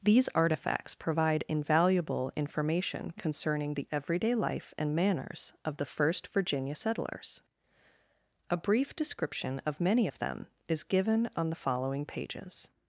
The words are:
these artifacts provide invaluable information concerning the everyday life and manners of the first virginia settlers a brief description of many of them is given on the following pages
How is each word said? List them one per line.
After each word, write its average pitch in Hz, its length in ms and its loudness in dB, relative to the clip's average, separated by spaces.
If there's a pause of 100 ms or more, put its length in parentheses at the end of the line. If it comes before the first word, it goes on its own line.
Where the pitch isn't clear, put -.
these 214 260 6
artifacts - 640 0
provide 156 520 0
invaluable 156 880 2
information 156 800 -2
concerning 147 580 -2
the 139 160 -4
everyday 175 420 0
life 143 440 -2
and 151 180 0
manners 175 580 0 (120)
of 147 100 -2
the 117 100 -2
first - 420 0
virginia 147 500 -2
settlers - 680 -4 (1080)
a 175 60 2
brief 226 380 0
description 135 680 -4
of 147 160 -2
many 202 260 4
of - 140 -2
them - 300 -4 (180)
is - 160 0
given 220 540 2
on 165 120 0
the 160 140 -6
following 135 420 0
pages - 680 -10 (180)